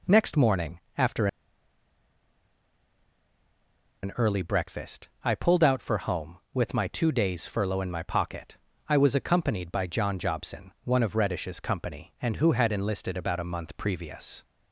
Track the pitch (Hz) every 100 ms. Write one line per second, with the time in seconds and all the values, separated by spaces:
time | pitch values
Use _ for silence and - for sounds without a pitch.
0 | - 208 - 151 117 92 80 85 _ -
1 | 127 - 101 _ _ _ _ _ _ _
2 | _ _ _ _ _ _ _ _ _ _
3 | _ _ _ _ _ _ _ _ _ _
4 | 98 - 113 101 87 95 - - - -
5 | - _ 127 113 - 175 151 131 - 107
6 | - 87 78 87 _ 127 117 120 98 -
7 | 165 127 98 90 - - 95 95 92 85
8 | 80 107 87 - - - _ _ - 147
9 | 139 131 - 180 160 101 85 101 92 113
10 | 101 95 95 82 - - 98 _ 123 123
11 | 110 107 101 87 - 87 - 92 90 73
12 | - _ 123 92 165 120 117 101 101 104
13 | - 90 90 90 87 87 82 - - 87
14 | 80 - - - _ _ _